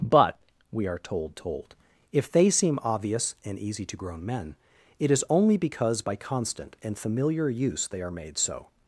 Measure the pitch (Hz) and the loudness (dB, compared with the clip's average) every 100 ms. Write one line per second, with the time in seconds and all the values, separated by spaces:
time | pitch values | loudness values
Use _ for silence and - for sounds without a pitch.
0 | 117 147 90 - _ _ _ 113 98 87 | 6 6 6 0 _ _ _ -4 -2 -4
1 | - 95 78 76 90 71 - - _ _ | -4 -4 -4 -8 -6 -6 -8 -20 _ _
2 | _ 147 - 170 196 - 180 139 113 110 | _ -2 2 4 6 4 2 0 0 -2
3 | 104 113 - - 107 98 104 104 92 90 | -2 -2 -4 -6 -10 -6 -6 -6 -8 -8
4 | 92 82 95 123 78 - _ _ _ _ | -8 -8 -6 -6 -8 -14 _ _ _ _
5 | 147 135 - 165 214 208 - - 117 113 | 2 2 4 4 6 4 0 0 0 0
6 | 101 101 - 131 113 - 71 - 113 104 | -2 -6 -4 -2 -2 -6 -12 -10 -8 -6
7 | 110 113 147 160 151 117 131 76 - 92 | -4 0 0 0 -2 0 -2 -2 -4 -4
8 | 90 85 78 73 - - - _ | -6 -8 -10 -4 -4 -4 -12 _